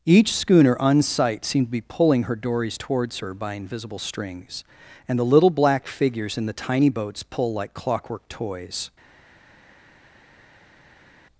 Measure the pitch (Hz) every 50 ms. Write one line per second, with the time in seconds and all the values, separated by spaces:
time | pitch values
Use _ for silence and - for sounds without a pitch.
0 | _ 160 170 214 220 - - - - - 190 170 147 127 123 - 135 135 139 147
1 | 143 - - - 135 120 110 101 - - - 143 127 113 123 117 - _ - -
2 | 170 160 139 123 113 110 120 110 113 123 120 120 117 110 - - - - 139 127
3 | 120 120 117 - 110 95 95 98 107 104 101 101 98 90 123 113 113 107 104 98
4 | - - - - 104 95 87 90 - _ - - - _ _ - - - - -
5 | _ - 127 120 120 120 135 156 170 185 160 147 147 143 139 131 - - - -
6 | 139 135 117 117 107 104 - 120 110 110 104 - - - 127 131 147 143 113 117
7 | 107 104 101 - - _ - - 127 117 110 104 98 - _ - - 131 117 113
8 | - - 117 101 _ _ - - 120 104 92 90 90 90 - - - - _ _
9 | _ _ _ _ _ _ _ _ _ _ _ _ _ _ _ _ _ _ _ _
10 | _ _ _ _ _ _ _ _ _ _ _ _ _ _ _ _ _ _ _ _
11 | _ _ _ _ _ _ _